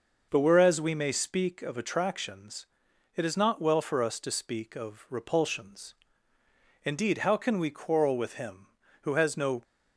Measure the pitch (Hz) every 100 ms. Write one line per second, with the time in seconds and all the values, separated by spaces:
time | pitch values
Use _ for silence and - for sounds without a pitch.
0 | _ _ _ 143 147 170 180 160 156 156
1 | 143 127 - 185 185 180 - 123 117 165
2 | 185 - - 98 104 - - _ _ _
3 | _ - 165 165 214 - 160 160 - 139
4 | 117 - - - - 113 113 135 113 107
5 | - 120 - 165 151 - 101 101 - _
6 | _ _ _ _ _ _ _ _ 143 147
7 | 214 120 170 208 - 208 156 - - 160
8 | 147 127 113 - 117 92 98 _ _ _
9 | 151 143 160 156 139 123 _ _ _